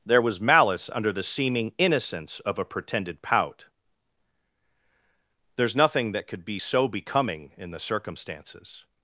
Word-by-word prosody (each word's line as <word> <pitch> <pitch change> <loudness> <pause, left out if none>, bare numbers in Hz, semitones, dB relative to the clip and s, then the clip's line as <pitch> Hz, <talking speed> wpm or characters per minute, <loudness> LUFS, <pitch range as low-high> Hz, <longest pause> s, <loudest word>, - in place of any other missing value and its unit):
There 120 +1 +6
was 115 -5 -2
malice - - +6
under 105 -2 -1
the 95 - -5
seeming 120 -4 -1
innocence 155 - +1
of - - -4
a - - -3
pretended 85 -6 -6
pout. - - 0 1.9
"There's 120 -1 0
nothing 145 -6 +3
that 105 - -5
could 90 - -11
be 100 +2 -7
so 130 +8 +1
becoming 105 - -3
in 90 -2 -12
the 80 - -12
circumstances." - - -8
110 Hz, 140 wpm, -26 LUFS, 90-130 Hz, 1.9 s, There